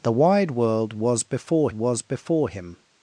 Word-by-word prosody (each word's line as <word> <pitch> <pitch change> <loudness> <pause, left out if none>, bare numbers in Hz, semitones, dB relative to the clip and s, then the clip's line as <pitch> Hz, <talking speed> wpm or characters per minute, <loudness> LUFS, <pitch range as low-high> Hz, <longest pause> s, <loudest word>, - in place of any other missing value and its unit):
The 115 - +2
wide 175 - +4
world 110 -3 0
was 115 +1 0
before 145 +3 -1
was 115 +1 -1
before 150 +5 -2
him. 90 -3 -13
120 Hz, 160 wpm, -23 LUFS, 110-150 Hz, -, wide